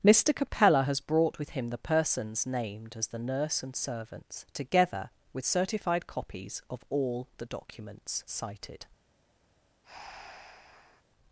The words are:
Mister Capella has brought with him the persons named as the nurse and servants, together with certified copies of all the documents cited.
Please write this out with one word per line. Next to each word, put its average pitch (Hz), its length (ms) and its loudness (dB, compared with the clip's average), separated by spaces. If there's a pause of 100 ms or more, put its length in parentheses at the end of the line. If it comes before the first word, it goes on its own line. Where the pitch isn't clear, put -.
Mister 214 300 8
Capella 170 520 6
has 135 180 0
brought 160 400 2
with 147 100 -6
him 120 200 -4
the 120 80 -4
persons 123 680 0
named 113 500 -6
as 113 120 -6
the 117 100 -8
nurse 131 460 -2
and 131 100 -10
servants, - 800 -8
together 143 560 2 (220)
with 131 120 -6
certified 180 640 -2
copies - 640 -10
of 127 200 -10
all 131 380 -2 (100)
the 139 80 -8
documents - 800 -10
cited. - 600 -10 (2500)